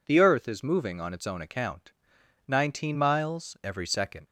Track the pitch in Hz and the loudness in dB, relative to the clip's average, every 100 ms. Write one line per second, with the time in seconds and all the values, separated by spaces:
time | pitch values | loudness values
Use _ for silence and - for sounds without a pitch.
0 | - 156 190 135 - 101 135 180 113 87 | 4 6 8 6 0 -6 -2 0 -2 -6
1 | 85 90 107 92 80 - 117 78 - _ | -6 -6 -6 -6 -6 -4 -4 -6 -18 _
2 | _ _ _ _ - 135 147 - 151 147 | _ _ _ _ -2 0 0 -2 -4 2
3 | 143 151 156 165 - - 98 95 85 - | 2 2 0 -6 -12 -10 -8 -6 -4 -2
4 | 98 - - | -2 -6 -16